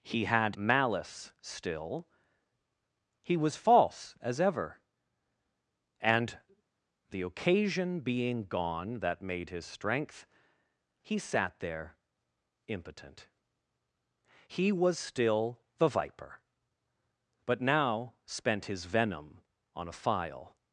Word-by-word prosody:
He 115 Hz, -2 st, -1 dB
had 110 Hz, -2 st, +3 dB
malice 120 Hz, +5 st, +1 dB
still; 80 Hz, -, -7 dB, 1.1 s
he 175 Hz, -, +1 dB
was 155 Hz, -2 st, +1 dB
false 235 Hz, 0 st, +6 dB
as 120 Hz, +1 st, -3 dB
ever; 190 Hz, +2 st, 0 dB, 1.2 s
and, 115 Hz, 0 st, +3 dB, 0.7 s
the 95 Hz, -, -5 dB
occasion 180 Hz, -, +1 dB
being 125 Hz, -3 st, -1 dB
gone 90 Hz, +6 st, -4 dB
that 85 Hz, -1 st, -2 dB
made 90 Hz, -2 st, -6 dB
his 85 Hz, -2 st, -8 dB
strength, -, -, -3 dB, 0.8 s
he 215 Hz, -1 st, -2 dB
sat 90 Hz, -, -1 dB
there 80 Hz, -2 st, -8 dB, 0.7 s
impotent; -, -, -11 dB, 1.2 s
he 190 Hz, +3 st, +2 dB
was 180 Hz, -2 st, +3 dB
still 115 Hz, 0 st, 0 dB, 0.2 s
the 160 Hz, -1 st, +6 dB
viper, -, -, -5 dB, 1.0 s
but 125 Hz, 0 st, 0 dB
now 125 Hz, -4 st, +2 dB
spent 105 Hz, -3 st, -1 dB
his 95 Hz, -4 st, -6 dB
venom 90 Hz, -7 st, -1 dB, 0.3 s
on 85 Hz, -1 st, -8 dB
a 80 Hz, -, -13 dB
file. -, -, -3 dB
115 Hz, 100 wpm, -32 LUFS, 90-155 Hz, 1.2 s, false